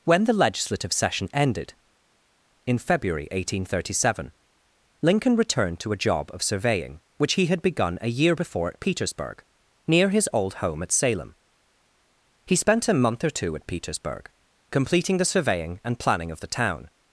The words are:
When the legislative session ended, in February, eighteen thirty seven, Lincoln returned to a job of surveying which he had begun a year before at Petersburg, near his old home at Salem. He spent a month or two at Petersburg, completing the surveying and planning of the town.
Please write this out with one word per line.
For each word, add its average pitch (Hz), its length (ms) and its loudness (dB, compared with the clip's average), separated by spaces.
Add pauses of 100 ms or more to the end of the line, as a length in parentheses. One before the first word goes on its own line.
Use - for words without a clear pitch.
When 170 200 6
the 233 100 2
legislative 110 600 0
session - 380 0
ended, 127 440 0 (920)
in 123 120 2
February, 85 540 -2
eighteen 95 340 -2
thirty - 340 -2
seven, 92 320 0 (720)
Lincoln 214 340 4
returned 104 440 0
to 107 120 -4
a 98 100 -4
job 80 300 0
of 90 100 -8
surveying 95 600 -2 (160)
which 147 160 0
he 185 140 2
had 175 140 0
begun 92 380 0
a 117 80 -2
year 143 260 2
before 87 360 -2
at - 100 -16
Petersburg, 90 640 -4 (420)
near 170 220 6
his 202 240 2
old 98 240 0
home 80 260 -4
at 92 80 -8
Salem. 110 460 0 (1080)
He 185 100 2
spent 220 320 2
a 220 60 4
month 123 320 2
or 151 40 2
two 87 260 -4
at 69 100 -12
Petersburg, - 640 -8 (400)
completing 175 480 2
the 180 80 2
surveying 92 580 0
and 120 160 -4
planning 85 320 0
of 78 80 -10
the - 80 -12
town. 87 400 -4 (240)